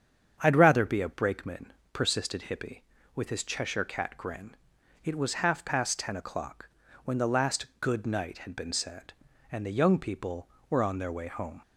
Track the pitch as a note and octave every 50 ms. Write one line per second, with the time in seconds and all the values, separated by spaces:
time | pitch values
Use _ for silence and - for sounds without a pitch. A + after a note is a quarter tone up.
0 | _ _ _ _ _ _ _ _ - D#3 C#3 D3 E3+ D#3+ C#3 B2 G#2+ - A#2 G2+
1 | F#2 E2 - - A2 G2+ G2 - - G2 F2 - - - - _ _ _ _ -
2 | C3 - - A2 - - - F#2 - - F#2+ - - - - - _ _ _ _
3 | _ _ _ C3 B2 - A#2 G2+ - - - - B2 - - A2 F#2+ - - -
4 | F#2 - - - - F#2 E2 - F#2+ A#2 - _ _ _ _ _ _ _ _ _
5 | - D#3+ D#3 D#3 C#3 B2 - - - E3+ E3 - - - - C3 A#2+ - - -
6 | - - G2+ F2+ - - - - D2+ - - _ - - _ _ _ - - -
7 | _ - B2+ B2 A#2+ A#2 B2 B2+ C3+ C3+ - - - - _ _ - C3 A#2+ A2+
8 | G#2 A2+ G#2+ G#2 F2 E2+ F2 - - - F#2 - E2 E2+ E2 - - F2 E2+ F#2
9 | - - - _ - - _ _ - - - A2 G#2 G2 G2 A2+ D3+ F#3 F#3+ F3+
10 | - A#2 G2 - - F#2 F2 F2 - _ _ _ _ _ D#3 C3 A2 G2 F#2+ F#2+
11 | F#2 F2 E2+ E2+ E2+ E2+ - - F#2+ D#2+ E2+ F#2+ - _ _